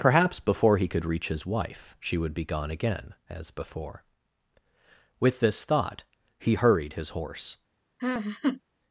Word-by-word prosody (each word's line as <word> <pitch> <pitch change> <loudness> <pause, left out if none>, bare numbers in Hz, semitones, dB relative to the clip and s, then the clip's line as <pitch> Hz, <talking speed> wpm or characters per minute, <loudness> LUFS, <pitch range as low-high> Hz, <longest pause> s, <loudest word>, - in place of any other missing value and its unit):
Perhaps 165 +7 +6
before 105 +1 +5
he 95 -1 +1
could 85 0 -2
reach 85 +1 -1
his 80 -2 -3
wife - - -5
she 90 - -2
would 80 -2 -2
be 85 - -3
gone 75 -1 -4
again, 95 +5 -3 0.2
as - - -9
before. - - -10 1.2
With 125 +1 +4
this 115 -3 +4
thought, - - 0 0.3
he 115 - +3
hurried 85 -11 +4
his 80 -2 -5
horse. - - -6
90 Hz, 140 wpm, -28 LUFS, 80-115 Hz, 1.2 s, Perhaps